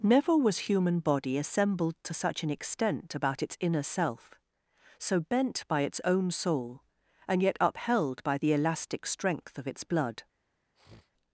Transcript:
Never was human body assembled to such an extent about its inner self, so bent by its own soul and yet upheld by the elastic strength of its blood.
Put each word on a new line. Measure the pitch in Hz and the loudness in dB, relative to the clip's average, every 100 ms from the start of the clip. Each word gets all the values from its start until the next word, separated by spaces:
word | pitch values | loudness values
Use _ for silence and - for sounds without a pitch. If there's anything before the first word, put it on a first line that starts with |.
Never | 202 254 311 | 6 6 6
was | 320 240 180 - | 4 4 0 0
human | 196 180 170 | 2 2 2
body | 160 143 135 135 | 2 0 0 -2
assembled | 147 - 202 185 165 160 | -2 0 0 2 -2 -4
to | - | -10
such | 165 175 - | -4 -4 -2
an | 156 | -4
extent | 143 - - 220 143 - | -4 -8 -2 -2 -2 -6
about | 139 135 135 | -2 -2 -2
its | - - | -6 -2
inner | 175 165 | 0 0
self, | 139 - 160 113 - - _ _ _ _ - _ | -2 -2 -2 -2 -16 -20 _ _ _ _ -20 _
so | - 185 | -2 -2
bent | 160 247 262 - - | 0 0 0 -4 -2
by | 151 | 0
its | 143 - - | 0 -2 0
own | 185 185 | 0 0
soul | - 175 151 120 123 _ _ _ _ - | -2 -2 -2 -4 -14 _ _ _ _ -2
and | 185 | 2
yet | 185 - | 2 2
upheld | 170 - - 240 147 127 | 0 0 0 2 0 -2
by | - 139 | -4 0
the | 151 | 2
elastic | 147 160 165 - - - | 2 2 -2 -6 -8 -6
strength | - 196 160 - - | -4 -2 -2 -8 -8
of | 131 | -8
its | - | -10
blood. | - 170 127 110 - _ _ _ _ _ - - _ _ _ | -2 0 0 -6 -18 _ _ _ _ _ -20 -20 _ _ _